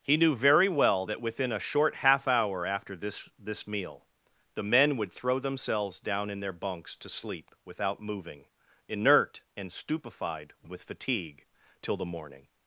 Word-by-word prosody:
He 145 +2 +4
knew 160 -2 +5
very 140 +9 +7
well 140 - +3
that 105 +4 -5
within 120 +2 -2
a - - -2
short 150 +1 +1
half 135 +1 +5
hour 105 -8 +2
after 100 0 -4
this 105 +4 -8
this 105 0 -7
meal 105 -3 -6 0.5
the - - -5
men 130 +6 +5
would 105 - -3
throw 125 +1 -1
themselves 110 -8 -3
down 100 +1 -2
in 100 -1 -6
their 100 -1 -4
bunks 90 -1 -7
to - - -13
sleep - - -7
without 95 +3 -4
moving, 95 -9 -8 0.4
inert - - +4
and 95 -3 -8
stupefied 85 - -6
with - - -11
fatigue, 80 - -4 0.4
till - - -2
the - - -4
morning. 75 -5 -10
105 Hz, 165 wpm, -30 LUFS, 95-130 Hz, 0.5 s, very